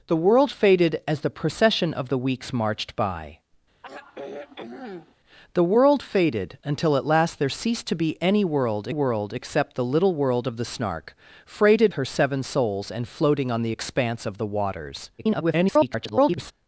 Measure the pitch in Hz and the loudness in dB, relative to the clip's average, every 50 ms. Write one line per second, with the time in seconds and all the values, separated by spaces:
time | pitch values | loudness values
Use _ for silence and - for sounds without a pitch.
0 | _ - 175 160 165 190 226 254 285 254 - - - 202 190 180 175 165 151 - | _ 0 -2 2 4 4 6 6 4 2 0 2 6 6 6 6 4 2 0 -2
1 | _ - 156 143 - 143 - - - 156 - - 220 220 208 - 185 160 - - | _ -4 -4 -2 -2 -6 -4 -2 -4 -4 0 2 2 2 2 2 -2 -2 -2 -6
2 | 135 123 139 127 123 135 131 - - - - 120 110 107 107 - - - - - | -4 -2 -4 -2 0 -2 -4 -4 -6 -6 -4 -2 0 -2 -2 -4 -8 -10 -4 -2
3 | 110 98 90 82 78 76 78 _ _ _ _ _ _ _ _ _ - - - - | -2 -2 -2 -6 -10 -12 -16 _ _ _ _ _ _ _ _ _ -20 -18 -18 -18
4 | - - _ - 277 277 277 285 285 285 277 - - 233 240 262 269 220 190 170 | -20 -18 _ -14 -14 -12 -12 -14 -16 _ -16 -16 -16 -14 -14 -14 -14 -12 -14 -14
5 | 156 _ _ _ _ _ _ - - _ _ - 170 170 202 233 262 285 294 254 | -16 _ _ _ _ _ _ -20 -20 _ _ 0 2 4 4 6 6 6 4 4
6 | - - - 202 175 156 117 104 92 85 - _ _ 143 147 - - 160 143 131 | 0 -2 0 2 2 2 0 -2 -6 -6 -10 _ _ -4 -4 0 2 2 2 2
7 | - 139 156 160 165 165 - - 147 135 - - - 226 233 - - - 202 156 | 2 2 2 2 2 0 0 -2 -2 -2 -2 -4 -4 -4 -4 -4 -4 -6 -2 -2
8 | 165 156 - - 165 185 202 214 202 170 151 139 127 117 107 104 104 110 160 147 | -2 -4 -2 -2 0 2 2 2 2 2 0 0 0 0 0 -2 -4 -4 -2 0
9 | 143 127 117 107 104 104 110 127 - - - 156 143 - _ - 123 123 131 160 | 0 0 0 -2 -4 -4 -8 -10 -10 -2 -2 -2 -2 0 _ -4 -2 0 2 2
10 | 190 196 175 143 143 131 123 123 120 127 113 113 117 - - - 123 98 85 80 | 2 2 2 2 0 2 0 0 -2 -4 -4 -4 -6 -8 -4 -4 -4 -4 -4 -6
11 | - - - _ _ - - - _ - - - 214 208 214 214 233 202 - - | -10 -14 -20 _ _ -20 -20 -20 _ -20 -2 2 4 6 6 6 4 2 2 -2
12 | 131 - - - 147 131 139 135 127 - - 147 123 107 101 98 101 - 92 117 | -6 -4 0 0 0 0 0 -4 -4 -2 -2 -2 0 0 -2 -6 -8 -8 -8 -8
13 | 120 - - - 160 147 147 139 135 127 117 113 117 113 113 - - - - 139 | -8 -8 -2 0 2 2 2 2 0 -2 -2 -2 -2 -2 -4 -6 -8 -4 -2 -2
14 | 123 113 117 113 - 117 95 101 113 104 101 104 101 98 92 87 76 73 67 - | -2 -2 -4 -4 -6 -10 -6 -4 -6 -4 -2 -2 -2 -2 -4 -6 -12 -12 -12 -14
15 | - - _ - - 220 214 - 160 165 156 165 180 196 - 302 302 - - - | -16 -18 _ -4 -2 -2 -2 0 0 0 2 4 2 4 4 4 2 2 -2 -6
16 | - - 202 240 277 294 349 127 - - _ _ _ | -6 -2 2 2 2 2 2 -2 -6 -14 _ _ _